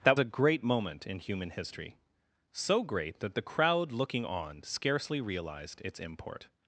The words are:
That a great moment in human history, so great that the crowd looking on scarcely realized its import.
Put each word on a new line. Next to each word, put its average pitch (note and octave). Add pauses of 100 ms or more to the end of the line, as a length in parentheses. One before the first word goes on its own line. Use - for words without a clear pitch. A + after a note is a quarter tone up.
That C3+
a C3+
great C3+
moment G#2+
in F#2+
human F#2
history, E2 (540)
so A3
great E2+
that G2+
the A#2
crowd E3+
looking A#2+
on D#2
scarcely C#3+
realized E2
its -
import. - (200)